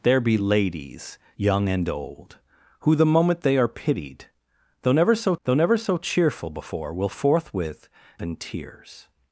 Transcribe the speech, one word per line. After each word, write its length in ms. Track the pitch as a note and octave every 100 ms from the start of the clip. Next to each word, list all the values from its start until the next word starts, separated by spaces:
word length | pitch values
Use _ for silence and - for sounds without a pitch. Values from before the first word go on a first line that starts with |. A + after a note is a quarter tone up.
There 160 | B2 C3
be 180 | A#2 A2
ladies, 800 | G2+ G#2 G2 E2 C#2 B1+ - - _ -
young 320 | G2+ G2 G2+
and 180 | F#2 E2+
old, 500 | D2 C#2 C#2+ - - _ _ _ _
who, 140 | D3+
the 100 | D3+
moment 360 | D#3 D#3+ E3+ E3+
they 160 | C#3 C3+
are 100 | B2
pitied, 580 | - - A2+ C#2+ C2 - _ _ _ _ _
though 100 | B2+
never 240 | C#3+ F3+
so 200 | A3 G3 E3+
though 100 | -
never 240 | C3+ F3 A3+
so 200 | A3 F3+
cheerful 540 | - - E3 - D#2+
before, 420 | D2+ - E2+ D2+
will 160 | E2+ G2
forthwith 800 | - C#3+ E3 E3 F#2 D#2+ D2 _ _ - -
in 140 | E2+
tears. 720 | D#2+ - F2 C#2+ - - - _ _ _